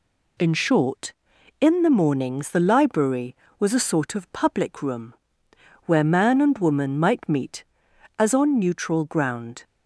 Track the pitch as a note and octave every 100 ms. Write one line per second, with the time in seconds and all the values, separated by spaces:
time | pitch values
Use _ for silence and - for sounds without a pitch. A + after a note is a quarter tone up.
0 | _ _ _ _ E3 D#3 - B3 C3 -
1 | - _ _ _ _ _ D4+ F4 E4 A#3
2 | D3+ C#3 B2+ C3 D3 F3 F3 A#3+ D4 D#3+
3 | C#3 B2+ B2 - _ _ G3+ B3 - E3
4 | D3+ G#3 - - D#4 - D#3+ - C#3+ A#2+
5 | A2+ _ _ _ _ _ _ _ - D#3+
6 | D3+ F3 G#3+ C4 D4 B3+ E3+ C#3+ C#3 C#3
7 | E3+ - - C#3+ - - _ _ _ _
8 | - - G#3+ C4 D4 C4+ F3+ F3 - D#3+
9 | D3 D#3+ C3+ A#2+ A#2 A#2+ - _